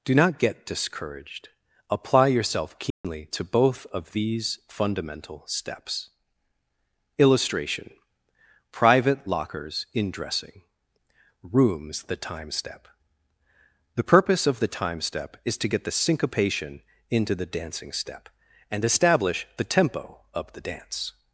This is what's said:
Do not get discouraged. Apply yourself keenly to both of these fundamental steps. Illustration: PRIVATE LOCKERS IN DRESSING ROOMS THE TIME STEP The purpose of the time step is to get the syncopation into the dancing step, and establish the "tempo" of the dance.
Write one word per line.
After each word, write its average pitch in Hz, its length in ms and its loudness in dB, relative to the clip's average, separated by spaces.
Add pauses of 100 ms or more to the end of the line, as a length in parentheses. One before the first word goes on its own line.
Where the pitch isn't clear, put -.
Do 131 120 0
not 156 240 4
get - 260 0
discouraged. - 840 -10 (420)
Apply - 340 6
yourself 113 540 0
keenly 78 480 -8
to - 160 -8
both 120 500 2
of 90 200 -8
these 110 440 -2 (100)
fundamental 78 800 -4
steps. - 640 -10 (1080)
Illustration: 127 720 2 (800)
PRIVATE 127 580 4
LOCKERS 80 680 -6
IN 104 160 -2
DRESSING - 520 -8 (840)
ROOMS 87 600 2
THE 92 120 -6
TIME 80 340 -12
STEP - 380 -10 (1080)
The 120 100 -2
purpose 185 420 6
of 123 140 0
the 110 80 0
time 85 320 -6
step - 420 -8
is 113 140 -4
to - 100 -4
get 101 160 -2
the 101 80 -6
syncopation 101 880 -2 (280)
into 104 260 2
the 87 160 -8
dancing 80 400 -8
step, - 380 -12 (420)
and 104 140 -2
establish 117 600 2 (100)
the - 100 -4
"tempo" - 540 0 (120)
of 80 200 -6
the - 80 -14
dance. - 500 -10 (220)